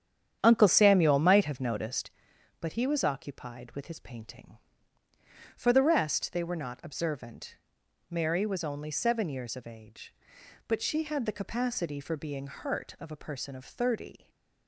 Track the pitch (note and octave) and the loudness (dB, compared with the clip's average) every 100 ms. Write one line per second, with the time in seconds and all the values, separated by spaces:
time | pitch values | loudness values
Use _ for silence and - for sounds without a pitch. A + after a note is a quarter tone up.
0 | _ _ _ _ A3+ A#3 G3+ - G#3 G3 | _ _ _ _ 4 8 6 8 8 8
1 | D#3 C#3 E3 G#3 D3+ C3+ B2+ G#2+ A2 - | 6 6 6 6 4 -2 -2 -2 -4 -6
2 | - _ _ _ _ _ D#3+ - B3+ D4 | -10 _ _ _ _ _ -6 -2 0 2
3 | D#3+ C3+ - - B2+ A#2+ B2 D3 C3+ E3 | 0 -2 -8 -10 -12 -12 -10 -10 -8 -12
4 | - A#2 A2 - - A2 _ _ _ _ | -10 -10 -10 -16 -20 -20 _ _ _ _
5 | _ _ _ - - - A#3+ A#3+ C#4 D4 | _ _ _ -20 -20 -2 4 6 6 2
6 | D#3 - - F3 E3+ F3 C3 B2 D3+ - | 2 -4 -4 -4 -2 -4 -6 -8 -12 -4
7 | E3 D3 A#2+ C#3 - - _ _ _ _ | -2 -2 -8 -12 -16 -20 _ _ _ _
8 | _ E3+ D#3+ E3+ G#3 F#3 D3+ C#3+ D3+ - | _ -2 0 0 0 -2 -4 -6 -6 -2
9 | A#3 A#3 F3+ C3+ A#2+ B2+ A#2 A2+ A2 A2 | 0 0 -2 -4 -6 -8 -10 -14 -16 -18
10 | - _ _ - - - - A3 - D#4 | -18 _ _ -20 -20 -20 -4 -2 0 -2
11 | D#4 D4+ G#3+ - F#3+ A#3+ B3 - D#3+ C#3+ | -2 -2 -2 -4 -6 -2 -2 -2 -4 -4
12 | - D#3 D3+ C#3 C#3 - D4 F#3+ - - | -6 -6 -4 -6 -8 -8 -4 -4 -6 -14
13 | D3 D#3 - C#3 - C3 - - B3 A#3+ | -12 -10 -8 -8 -8 -10 -14 -2 0 0
14 | - - _ _ _ _ | -6 -14 _ _ _ _